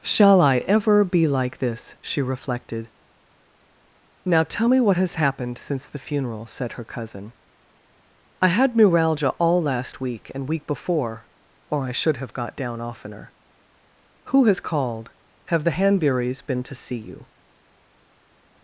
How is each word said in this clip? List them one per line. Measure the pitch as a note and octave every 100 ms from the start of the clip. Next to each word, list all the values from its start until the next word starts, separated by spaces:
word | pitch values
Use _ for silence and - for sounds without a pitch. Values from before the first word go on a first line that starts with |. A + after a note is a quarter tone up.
"Shall | - - G3+ F#3+
I | D3 B2+
ever | - G#3+ G#3 G#3
be | F#3+ F3 D#3+
like | C#3 B2+ -
this?" | B2+ A2+ - -
she | - -
reflected. | C3 C3 - A#2+ - A2+ A2+ _ _ _ _ _ _ _ _ _ _ _ _ _
"Now | F#3 E3
tell | D#3+ - A#3
me | C4
what | A3+ F3+
has | F#3 -
happened | D3 C3 B2 A#2+
since | - C3+ -
the | C#3
funeral," | - D3 B2+ A2 A2+
said | - B2
her | - A2+
cousin. | - A2+ G2 G#2 - _ _ _ _ _ _ _ _ _ _
"I | F3+
had | F#3 C4+ A3+
neuralgia | G#3 E3 D#3+ D#3 C#3+ -
all | E3+ F3
last | D3+ B2+ B2 -
week | C3 A#2 -
and | C#3+ C3
week | D#3+ -
before, | C#3+ - E3+ A#2 A2+ _ _ _ _ _
or | D3
I | C3
should | B2 E3 C3
have | C3
got | - A#2+ -
down | B2+ A#2
oftener. | A#2+ A#2 G#2+ G#2 - _ _ _ _ _ _ _ _ _ -
Who | C4+ A#3
has | F#3
called? | - D#3 B2+ A2+ A2+ _ _ _ -
Have | E3 D#3
the |
Hanburys | D3 G3 G3 D3+ B2+ B2 C3
been | - B2+
to | B2+
see | C3 - A#2+
you?" | G#2+ - - _ _ _ _ _ _ _ _ _ _ _ _ _